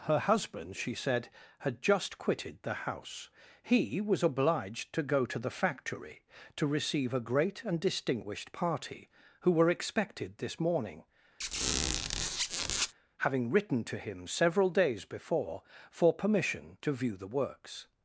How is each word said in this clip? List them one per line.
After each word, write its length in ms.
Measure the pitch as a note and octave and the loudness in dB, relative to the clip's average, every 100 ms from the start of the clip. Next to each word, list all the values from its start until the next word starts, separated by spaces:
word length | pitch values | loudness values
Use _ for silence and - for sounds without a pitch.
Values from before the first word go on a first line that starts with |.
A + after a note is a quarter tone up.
Her 120 | - D3+ | 2 2
husband 580 | - A3 - - - | 4 2 2 -8 -8
she 200 | - - | -6 -6
said 340 | G#2+ C#3+ B2 A#2 - - _ | -2 0 0 0 -18 -20 _
had 220 | C#3+ A#2+ | -4 0
just 360 | - G3+ - - | 2 2 2 -4
quitted 400 | - D#3 - - | -2 0 -4 -8
the 260 | - G#2+ - | -6 -4 -4
house; 400 | E2+ - - - _ - - | -6 -10 -14 -16 _ -20 -20
he 400 | - A#3+ A2+ D3 | 2 2 2 -2
was 220 | G#3 D#3+ | 0 2
obliged 680 | E3 B2+ C#3 D#3+ G2 A2+ - | 2 4 2 2 -2 -8 -4
to 100 | - | -4
go 240 | C#3 C#3 B2 | 0 0 2
to 100 | A#2 | -2
the 140 | B2+ | -4
factory 720 | - F#3 C3+ - - D2+ - _ - - | 0 -2 -2 -8 -8 -10 -16 _ -20 -16
to 100 | - | -2
receive 480 | D3+ D3 - D#3 B2+ | 0 0 0 0 0
a 140 | B2+ A2+ | -2 2
great 360 | C3 F#3 - | 2 2 -2
and 160 | A3+ E3+ | -2 0
distinguished 760 | F#3 - - A#2+ G2 G2+ - | 0 0 -2 -2 -4 -8 -10
party 560 | - F3 D3+ - - - _ - _ | -4 -2 -2 -4 -14 -16 _ -20 _
who 100 | F3+ | 4
were 180 | D#3+ E3 | 6 4
expected 680 | E3+ - - G3+ - F#2+ G2 | 4 -2 -2 -2 -6 -10 -6
this 200 | A#2 - | -8 -2
morning, 460 | E3 E3+ G#2 D2+ - _ _ _ - - B1 B1+ - - - - - - - - - - - - _ _ C3+ | 0 0 -2 -10 -20 _ _ _ -8 -2 0 2 0 -2 -2 -6 -4 -4 -6 -4 -6 -2 -4 -6 _ _ 0
having 240 | C3 A#2 | 0 2
written 340 | F#3 G3+ B2+ - | 2 2 -2 -2
to 120 | A2+ | -6
him 300 | A2 F2+ F2+ | -8 -10 -8
several 420 | - E3+ F3 F#3+ | 2 4 4 4
days 360 | F#3+ E3+ G#2 - | 4 2 0 -8
before 580 | G#2+ - D#3+ F#2 F2+ _ - - | -12 -2 -2 -2 -8 _ -20 -20
for 240 | - E3+ | 4 4
permission 640 | - G3+ G#3 - - D#2 G2 | 4 2 2 2 -4 -10 -4
to 100 | - | -4
view 240 | B2+ A#2+ F#2+ | 0 -2 -2
the 100 | G2 | -4
works. 640 | C3+ A#2+ - - - - _ | -2 -2 -4 -16 -16 -18 _